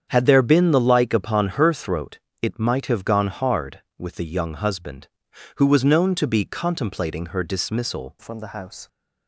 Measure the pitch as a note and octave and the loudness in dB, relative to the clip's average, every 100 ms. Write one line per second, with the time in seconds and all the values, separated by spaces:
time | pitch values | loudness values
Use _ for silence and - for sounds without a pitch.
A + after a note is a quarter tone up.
0 | _ - B2+ C3+ A#2+ E3 F3+ C#3 B2 B2 | _ 2 6 4 6 4 6 4 4 4
1 | B2 G#2+ G2+ G#2+ G2 C3+ E3 D#3 - E2 | 4 0 0 0 0 2 0 0 -4 -4
2 | C#2 - _ _ A2+ - A2+ B2+ - A2 | -4 -14 _ _ -6 -2 -2 -2 -2 -4
3 | F#2+ G2+ G2+ - C3 G2 C#2 - _ _ | 0 0 0 -2 -2 0 -4 -14 _ _
4 | F2+ - E2 F2 E2 D2+ G#2+ F2+ F2 C2+ | -10 -6 -4 -2 -4 -2 -4 -4 -10 -14
5 | - _ _ - - - C#3 C#3 C3+ D#3 | -18 _ _ -20 -20 0 2 4 4 4
6 | F#3+ F3+ C#3 A2 - - F3 E3+ A2 - | 2 0 0 0 -2 -4 -4 -2 -6 -4
7 | E2+ E2 E2+ F#2 E2+ F#2+ - A2+ A#2+ D2+ | -6 -4 -6 -4 -4 -6 -4 -4 -4 -8
8 | C2 _ - A2+ G#2 G#2+ F#2 - - _ | -10 _ -14 -12 -10 -12 -14 -18 -20 _
9 | _ _ | _ _